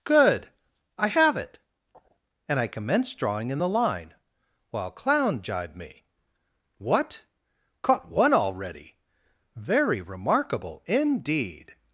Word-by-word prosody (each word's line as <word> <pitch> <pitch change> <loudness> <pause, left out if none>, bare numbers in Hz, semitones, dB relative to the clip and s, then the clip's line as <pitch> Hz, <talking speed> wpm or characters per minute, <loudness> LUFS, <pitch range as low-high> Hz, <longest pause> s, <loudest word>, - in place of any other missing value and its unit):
Good! 300 - +5 0.5
I 210 0 +1
have 315 +4 +5
it, - - -9 0.9
and 145 -2 +1
I 120 - +1
commenced 195 - -2
drawing 105 +5 -2
in 135 - -3
the 180 - 0
line, 230 +5 -1 0.6
while - - -6
Clown 270 - +1
jibed 90 -3 -6
me 85 -2 -16 0.7
"What? - - -1 0.6
Caught - - +2
one - - +4
already? 95 -2 -1 0.6
Very 170 - +1
remarkable, 95 - -2
indeed!" 155 - -1
150 Hz, 110 wpm, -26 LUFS, -, 0.9 s, Good